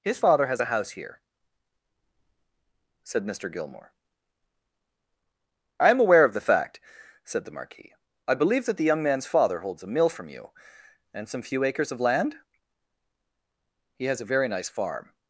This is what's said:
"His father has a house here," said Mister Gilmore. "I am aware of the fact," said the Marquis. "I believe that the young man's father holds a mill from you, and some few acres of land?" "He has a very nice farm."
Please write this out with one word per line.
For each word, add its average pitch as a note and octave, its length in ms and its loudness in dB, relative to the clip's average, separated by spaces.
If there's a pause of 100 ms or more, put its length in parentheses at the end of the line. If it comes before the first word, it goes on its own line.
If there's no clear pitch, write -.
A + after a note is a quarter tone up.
"His - 180 -4
father D3 300 4
has B2+ 160 -2
a B2 100 -2
house A2 200 -2
here," - 320 -16 (1800)
said A2 220 -4
Mister G2+ 240 -8
Gilmore. D#2 460 -12 (1900)
"I F3 100 6
am B3+ 100 2
aware F3 260 8
of G#2+ 80 0
the G#2 120 -4
fact," F2 360 0 (420)
said - 220 -6
the D2+ 100 -16
Marquis. - 380 -16 (340)
"I C3 60 2
believe G#3+ 320 0
that G#3+ 100 -2
the D#3 140 0
young D#3 120 0
man's C3+ 240 0
father G2+ 340 2
holds F#2 220 -8
a F#2 60 -12
mill D#3 220 2
from E2+ 180 -10
you, C2 220 -16 (640)
and G#2+ 160 -10
some B2 120 -8
few C3 220 -2
acres C3+ 280 -2
of A#2+ 80 -8
land?" C#3 400 0 (1600)
"He B2+ 60 -8
has C3 160 -4
a G#2+ 80 -10
very C3 220 0
nice F#2 180 -6
farm." F2 460 -8 (160)